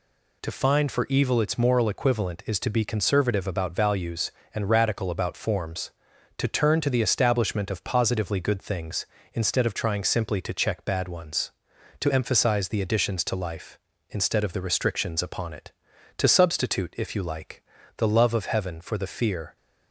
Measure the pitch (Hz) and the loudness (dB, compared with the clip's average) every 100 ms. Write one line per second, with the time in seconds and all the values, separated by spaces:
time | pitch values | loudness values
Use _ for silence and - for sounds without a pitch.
0 | _ _ _ _ - - 135 143 147 - | _ _ _ _ -8 0 2 2 2 0
1 | - 135 131 120 107 - 120 127 113 98 | 2 2 4 2 2 2 4 4 2 2
2 | 139 110 90 85 - 104 117 107 104 110 | 2 2 -2 -4 -4 -2 0 0 0 -2
3 | - 143 127 104 92 90 92 87 107 101 | 2 2 4 0 0 -2 -2 0 2 2
4 | 85 82 - _ _ 110 98 110 113 101 | -2 -4 -8 _ _ -4 2 4 4 0
5 | 92 85 90 - - 101 80 82 - _ | -2 0 -2 -2 -2 -2 -2 -8 -10 _
6 | _ _ _ - 120 - 151 160 147 123 | _ _ _ -6 -4 2 2 2 2 0
7 | 107 - 123 120 113 107 101 92 - 123 | 0 2 2 4 2 0 -4 -6 -2 0
8 | 117 117 101 98 87 101 - 92 82 - | 2 0 0 0 0 -2 -2 -6 -4 -8
9 | - _ _ - 110 131 113 - 113 101 | -10 _ _ -2 0 2 0 0 -2 0
10 | 101 117 110 101 - 92 - 90 - 95 | 0 0 0 -2 -2 -2 -2 -2 -2 -2
11 | 92 85 80 - - _ _ _ - - | -2 -8 -6 -6 -6 _ _ _ -20 -4
12 | 147 135 123 117 113 104 98 104 95 107 | 0 0 2 2 2 2 0 -2 0 0
13 | - 95 - 95 87 82 - - _ _ | 0 -2 -2 -4 -4 -6 -12 -20 _ _
14 | _ 104 - 110 101 92 90 - 107 - | _ -4 0 0 0 -2 -2 0 0 0
15 | 90 82 87 - 85 78 - _ _ _ | -4 -4 -4 -6 -8 -8 -16 _ _ _
16 | - - 127 - 180 - 123 - 87 - | -20 0 2 6 4 4 -2 -2 -4 -4
17 | 110 104 87 80 - - _ - - - | -4 -4 -4 -6 -10 -20 _ -20 -20 0
18 | 110 110 120 113 - 113 92 82 - 101 | 2 4 4 2 0 -2 -2 -10 -6 -4
19 | 95 - 113 87 80 _ _ _ _ | -4 -2 -2 -2 -8 _ _ _ _